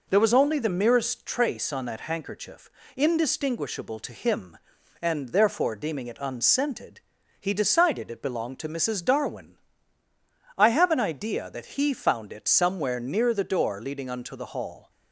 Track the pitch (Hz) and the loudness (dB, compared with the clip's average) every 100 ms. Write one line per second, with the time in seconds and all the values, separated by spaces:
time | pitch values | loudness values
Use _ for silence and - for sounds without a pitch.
0 | _ 196 214 240 294 302 220 180 214 247 | _ 4 6 6 4 2 0 2 4 4
1 | - - - - 226 113 - 135 123 113 | 2 -8 -8 0 0 0 -4 -4 -4 -8
2 | - 165 139 104 - - - _ - - | -6 -6 -6 -12 -12 -14 -20 _ -18 0
3 | 302 330 320 - 277 226 139 - 110 110 | 2 4 2 0 -2 -2 -4 -6 -8 -8
4 | - 113 233 156 92 82 _ _ _ _ | -10 -2 -2 -2 -6 -20 _ _ _ _
5 | 170 156 127 160 214 - 127 107 151 147 | -2 -2 0 2 2 2 -2 -2 -4 -4
6 | 120 117 139 127 - - 294 - 90 98 | -6 -6 -6 0 0 2 0 -4 -12 -18
7 | _ _ _ _ 196 196 208 - 349 156 | _ _ _ _ -2 0 2 4 4 2
8 | - 117 139 120 120 131 160 160 226 202 | -6 -6 -4 -4 -6 -6 -8 -4 -2 0
9 | 170 277 262 104 82 _ _ _ _ _ | 2 2 0 -6 -16 _ _ _ _ _
10 | _ _ _ _ _ - 220 240 349 294 | _ _ _ _ _ 4 6 6 4 4
11 | 196 139 214 165 92 117 - - 294 262 | 0 -2 -4 -4 -4 -10 -8 -2 0 2
12 | - 120 104 104 - - 180 190 135 123 | 0 0 -6 -8 0 2 2 0 -2 -2
13 | 120 185 240 202 185 185 123 101 127 139 | -2 0 0 0 0 0 0 -2 -6 -6
14 | 127 123 120 123 117 131 101 110 - _ | -4 -6 -8 -10 -8 -6 -6 -10 -20 _
15 | _ | _